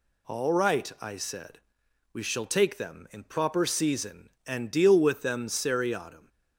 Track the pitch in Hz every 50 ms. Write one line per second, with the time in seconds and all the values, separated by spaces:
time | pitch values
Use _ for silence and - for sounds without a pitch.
0 | _ _ _ _ _ - 113 117 127 147 170 175 196 202 165 127 - - - _
1 | 113 107 104 92 - - - 95 82 - - _ _ _ _ _ _ _ _ _
2 | _ _ _ 117 107 - - 127 110 - - 190 208 180 - - 104 90 80 82
3 | 90 - - 107 98 _ - 160 156 151 156 175 170 135 - - 160 151 139 117
4 | - 98 85 87 - - _ _ _ - 131 123 120 107 101 156 180 196 196 175
5 | 151 147 135 - - 131 123 120 120 110 - - - 143 127 123 123 120 117 98
6 | 85 85 - 82 - _ _ _ _ _ _